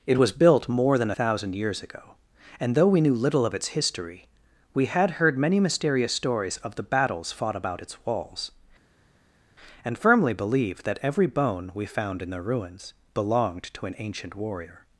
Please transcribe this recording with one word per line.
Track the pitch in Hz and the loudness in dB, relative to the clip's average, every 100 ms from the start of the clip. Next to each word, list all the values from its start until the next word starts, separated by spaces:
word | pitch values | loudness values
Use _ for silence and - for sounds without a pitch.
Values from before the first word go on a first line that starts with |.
| - | 2
It | 127 | 4
was | 117 | 4
built | 110 170 135 - | 6 6 6 4
more | 123 131 135 | 2 4 4
than | 110 | 2
thousand | 98 117 107 104 | 0 0 0 -2
years | 95 107 92 | -4 -4 -4
ago, | - - - - _ _ - - | -10 -16 -18 -20 _ _ -20 -6
and | 123 123 | 0 4
though | 190 | 4
we | 185 | 6
knew | 156 | 4
little | 120 135 151 | 2 2 2
of | 113 | 0
its | 95 - 156 | -2 -6 -4
history, | - - 85 87 _ _ _ _ _ | -4 -6 -12 -14 _ _ _ _ _
we | 139 127 | -2 0
had | 175 190 | 2 0
heard | 151 160 131 | 4 2 4
many | 147 202 | 2 4
mysterious | 190 - 156 131 117 | 2 0 0 0 0
stories | - 139 117 92 - | -2 -2 -2 -4 -6
of | 113 104 | -8 -8
the | |
battles | 101 135 131 87 85 | -2 0 0 -2 -8
fought | - 113 98 | -6 -4 -4
about | 95 87 | -6 -8
its | - - - | -12 -10 -4
walls, | 107 - - - _ _ - _ _ _ _ _ _ _ - - - | -4 -6 -10 -12 _ _ -20 _ _ _ _ _ _ _ -20 -20 -10
and | 117 117 | -8 0
firmly | 214 240 147 | 4 4 2
believed | 98 101 131 107 87 | 0 0 0 0 -4
that | - 101 | -6 -4
every | 139 170 175 | -2 2 2
bone | 139 135 90 90 | 2 0 -2 -8
we | 92 | -8
found | 101 - 101 92 | -6 -4 -6 -6
in | 90 | -6
the | 92 | -8
ruins | 92 127 90 92 - _ _ | -4 -4 -6 -14 -20 _ _
belonged | - 104 117 107 87 - | -4 0 0 0 -4 -14
to | - | -10
an | 117 - | -10 -8
ancient | 107 98 90 | -10 -10 -12
warrior. | 98 107 92 85 90 _ | -10 -8 -8 -12 -18 _